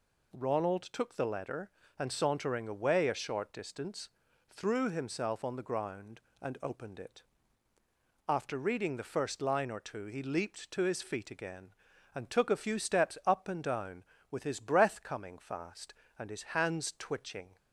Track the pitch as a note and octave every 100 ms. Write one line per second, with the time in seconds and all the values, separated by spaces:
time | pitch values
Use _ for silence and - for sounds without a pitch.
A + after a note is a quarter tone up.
0 | _ _ _ B2 C3 D3 F3 F3+ - -
1 | A#3+ - A#2 G2+ F#2+ C#3+ G3 _ - -
2 | C3 - D3 C#3+ C#3+ A#2+ A2 G2+ B2 F3+
3 | C#3+ A2+ - G#2+ G#2 - - - D#3+ G3+
4 | - _ _ _ _ - G3 A#3+ B3+ E3
5 | B2+ - A2+ A2+ C3 B2 A2 A2+ G#2 F#2+
6 | G2+ A2+ _ _ C#3 B2+ D3 A#2+ A2+ F#2+
7 | F#2 - _ _ _ _ _ _ _ _
8 | _ _ - C#3+ - C3+ D#3 A#3 F#3 B2+
9 | A2+ E3 C3 - C3+ C#3 C3+ G#2+ - A2
10 | G#2 B2+ C3+ D3+ G3+ - - - F#3 F3
11 | - B2+ - G#2 G2 F#2 F#2 _ _ -
12 | _ C#3 A2+ A#3 B3 G3+ A3 A3 - F#3+
13 | D#3 - - F#3+ - F3 D3 A#2 F#2+ F2+
14 | - - _ C3+ D3 B2 G#2+ D#3+ G#3 -
15 | - B2 F#2+ F2+ - F2+ E2+ F2 - -
16 | _ - G#2+ G#2 - E3 E3 E3 - -
17 | - C3 - G#2 F#2 F#2 _